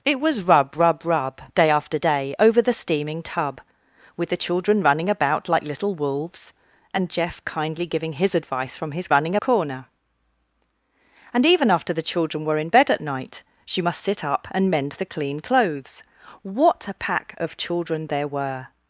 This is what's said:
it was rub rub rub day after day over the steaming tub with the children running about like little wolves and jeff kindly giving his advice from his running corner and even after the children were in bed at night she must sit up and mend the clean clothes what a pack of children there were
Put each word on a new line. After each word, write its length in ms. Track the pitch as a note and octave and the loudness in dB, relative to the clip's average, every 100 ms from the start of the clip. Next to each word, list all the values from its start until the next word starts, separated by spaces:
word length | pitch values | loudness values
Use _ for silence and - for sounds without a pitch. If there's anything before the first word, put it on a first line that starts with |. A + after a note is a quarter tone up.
it 160 | C#4 C4+ | 0 0
was 220 | D#4 B3+ | 0 0
rub 340 | F3 D#3 C3+ D3+ | 6 6 4 2
rub 280 | E3+ D#3 | 2 2
rub 480 | E3 D#3+ C3 - - | 0 -2 -2 -8 -4
day 160 | - D#3+ | 2 4
after 300 | D3+ - D3+ | 2 0 -2
day 360 | E3 D3 C#3 - | 0 0 -2 2
over 220 | A3 A3+ | 4 4
the 100 | A#3 | 2
steaming 500 | A#3 - D3+ D3+ D#3+ | -2 0 -2 -2 -6
tub 380 | - - C#3+ C3 _ _ _ _ - - | -6 -4 -4 -6 _ _ _ _ -18 -8
with 140 | E3+ | -4
the 80 | F3 | -4
children 440 | - F3+ F3+ G#3+ | -2 0 2 4
running 280 | D#3 D3+ F3+ | 4 2 0
about 400 | G#3 C#3 D3+ - | 0 0 0 0
like 120 | E3 | -2
little 320 | D3 C#3 G3+ | -2 -4 -4
wolves 600 | E3+ D3 C#3 E3 - - _ _ _ _ | -2 -2 -2 -6 -10 -12 _ _ _ _
and 160 | F#3+ F3+ | -4 -2
jeff 340 | - E3+ - | -2 -4 -4
kindly 420 | - D#3+ D#3 D#3 E3+ | -8 -4 -4 -4 -4
giving 280 | D#3+ D#3+ | -4 -4
his 200 | C#3+ F#3 | -2 0
advice 440 | E3+ - C3 C3 - | 0 -2 -6 -4 -6
from 140 | D#3 | -6
his 160 | D3+ F#3 | -6 2
running 280 | C#3+ D#3+ | 2 4
corner 520 | G3+ - A#3 D3+ C3 B2+ _ _ _ _ _ _ _ _ _ _ _ _ _ - | -2 2 0 0 -6 -12 _ _ _ _ _ _ _ _ _ _ _ _ _ -4
and 140 | A#3+ D4 | 2 4
even 240 | F4+ C4 | 4 4
after 240 | E3+ - | 4 2
the 80 | E3 | -4
children 420 | - F3 D#3+ D#3 | -2 -2 -2 -2
were 140 | D#3 D3+ | -2 -2
in 100 | D#3+ | 4
bed 220 | A#3+ D4 | 4 6
at 100 | - | 0
night 400 | D3+ C3 - - _ _ | -2 -6 -8 -14 _ _
she 160 | - - | -6 -2
must 220 | F3 - | -2 -2
sit 200 | - G3+ | -2 -2
up 240 | D3 C#3 - | -2 -2 -2
and 180 | F#3+ F#3+ | 0 2
mend 220 | D#3 C#3 | 0 -2
the 120 | - | -6
clean 340 | F#3 - C#3+ D3 | -8 -4 -6 -6
clothes 640 | - B3+ G3+ C#3+ - - - _ - - | 0 2 2 -2 -10 -16 -16 _ -20 -16
what 440 | F#3+ G3+ E4 - - | -10 2 2 2 -6
a 60 | |
pack 400 | - - F3 - - | -6 -4 -4 -4 -8
of 180 | E3+ - | -8 -6
children 480 | - F3 E3 D#3+ | -4 -4 -2 -4
there 220 | D#3 C#3+ C#3+ | -4 -4 -4
were 400 | C#3+ C#3 C3 C3 _ | -4 -6 -8 -12 _